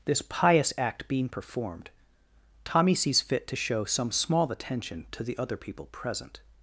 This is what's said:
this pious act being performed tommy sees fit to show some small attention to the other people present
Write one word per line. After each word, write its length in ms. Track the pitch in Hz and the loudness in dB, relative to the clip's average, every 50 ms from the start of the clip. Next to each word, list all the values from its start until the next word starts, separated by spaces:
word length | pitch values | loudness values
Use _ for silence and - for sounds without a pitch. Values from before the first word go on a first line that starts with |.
| _ | _
this 180 | - 143 - - | 0 0 0 -2
pious 500 | - - - - 175 175 156 143 - - - | -4 -2 4 6 8 8 8 6 2 0 0
act 280 | 127 113 - - - | -2 -2 -2 -6 -6
being 220 | - 135 131 127 123 | -2 0 0 0 -2
performed 600 | - - - - - 127 117 98 85 - - - - - _ _ _ _ _ _ _ - _ _ _ - - | -4 -8 -10 -6 -6 -4 -4 -4 -8 -10 -14 -18 -20 -20 _ _ _ _ _ _ _ -20 _ _ _ -16 -12
tommy 320 | - - 165 170 185 185 | 2 4 4 6 6 4
sees 280 | - - 143 127 - | 4 2 2 2 2
fit 260 | - - 135 120 - - | 2 2 -2 -2 -2 -4
to 60 | 135 | -6
show 280 | - - - 127 110 104 | -4 -2 -2 0 -2 0
some 280 | - - - 123 117 | -2 -2 -2 -2 -2
small 400 | - - - - 160 165 165 143 | -2 -2 0 2 2 2 2 2
attention 560 | 110 - - - 131 120 110 - - 82 - - | -2 -8 -4 -4 -4 -4 -4 -6 -10 -10 -10 -12
to 140 | - - 117 | -8 -6 -6
the 120 | 120 123 | -6 -4
other 200 | - 127 - 110 | -4 -4 -4 -4
people 300 | 87 - 107 95 - 71 | -6 -6 -10 -10 -10 -14
present 540 | - - - - 120 107 - 127 - - - - - - - | -14 -14 -8 -6 -6 -6 -6 -8 -10 -16 -18 -20 -20 -20 -20